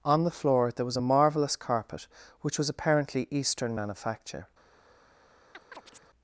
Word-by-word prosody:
On 150 +2 +4
the 175 - +1
floor 130 -6 +2
there 125 +1 -4
was 125 +1 -3
a 125 - -1
marvellous 145 +3 +4
carpet 115 -3 -4 0.4
which 150 0 -3
was 150 -1 0
apparently 145 -5 0
eastern 125 -4 -1
manufacture. 105 +1 -8
135 Hz, 125 wpm, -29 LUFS, 120-150 Hz, 0.4 s, On